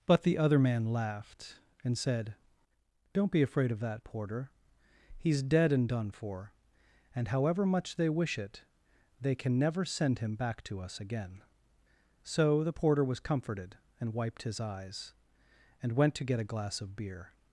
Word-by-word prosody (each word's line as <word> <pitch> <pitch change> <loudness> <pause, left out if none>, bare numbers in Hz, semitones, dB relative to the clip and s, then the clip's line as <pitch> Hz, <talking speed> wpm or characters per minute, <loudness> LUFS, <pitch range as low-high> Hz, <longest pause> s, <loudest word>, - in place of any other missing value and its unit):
But 170 -1 +7
the 175 -1 +4
other 150 -2 +6
man 120 -4 +4
laughed, 110 -2 -5 0.2
and 120 -1 0
said, 115 -3 -1 0.8
"Don't 200 -1 +2
be 165 -6 +5
afraid 130 -1 +2
of 115 - -3
that, 115 0 -5
Porter! 110 +4 -7 0.7
He's 150 -5 +1
dead 160 +3 +5
and 125 -4 +4
done 115 -3 -2
for, 100 -1 -10 0.6
and 120 -1 -2
however 150 - +2
much 185 -1 0
they 165 -2 +3
wish 160 -4 0
it, 100 0 -10 0.6
they 135 +1 +1
can 125 -1 +1
never 165 +6 +2
send 145 -6 +1
him 110 -2 -4
back 115 0 -4
to 100 - -8
us 90 0 -9
again." 105 -2 -8 0.8
So 150 -1 +4
the 170 +1 -1
Porter 150 -3 +3
was 130 -3 0
comforted, 115 -8 -4 0.2
and 115 -2 -4
wiped 115 -1 -4
his 115 -1 -5
eyes, 95 -2 -8 0.7
and 120 0 -2
went 150 0 +6
to 145 - -4
get 130 -2 0
a 110 -2 -5
glass 105 -2 -4
of 100 -2 -10
beer. 95 -4 -10
120 Hz, 170 wpm, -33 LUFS, 110-150 Hz, 0.8 s, But